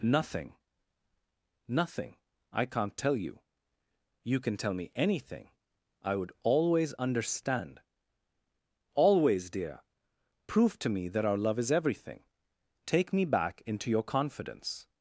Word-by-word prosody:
"Nothing 145 +8 0 1.1
nothing - - -2 0.3
I 115 - +1
can't 115 -5 -3
tell 140 0 +2
you" 105 - -6 0.8
"You 130 +3 +1
can 115 -4 -2
tell 100 -1 -1
me 90 -2 -7
anything, - - -1 0.5
I 100 0 -1
would 95 -2 -4
always 165 0 +4
understand 125 -3 -2 1.1
always, 150 - +6
dear. - - -6 0.7
Prove 220 -1 +4
to 130 - -1
me 95 -4 -2
that 110 +4 0
our 100 -1 +3
love 110 +2 +1
is 120 +3 0
everything; 150 - 0 0.6
take 180 +4 +2
me 195 0 +4
back 145 - 0
into 110 +1 -3
your 110 0 +3
confidence!" 135 +3 -4
120 Hz, 125 wpm, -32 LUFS, 105-150 Hz, 1.1 s, always